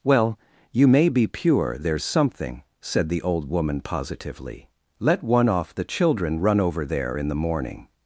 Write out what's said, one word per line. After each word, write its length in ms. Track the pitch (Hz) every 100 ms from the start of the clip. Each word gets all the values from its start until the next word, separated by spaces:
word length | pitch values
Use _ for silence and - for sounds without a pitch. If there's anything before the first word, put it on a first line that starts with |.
"Well, 360 | 135 135 113 107 _ _ _
you 160 | 117 135
may 220 | 135 170
be 180 | 123 110
pure 500 | - 170 127 65 64
there's 260 | 80 76
something," 600 | - 165 143 - 67 62 _ _
said 280 | - 110 80
the 120 | 85
old 280 | 90 85 69
woman 320 | 85 78 71
positively. 840 | - 82 71 76 76 67 65 52 _ _ _ _
"Let 240 | 120 196
one 260 | 123 120 120
off 260 | 92 80
the 80 | -
children 560 | 90 - 170 113 82 80
run 200 | 98 104
over 260 | 90 80
there 320 | 73 76 64 67
in 100 | 73
the 80 |
morning." 520 | 73 82 80 60 50 - _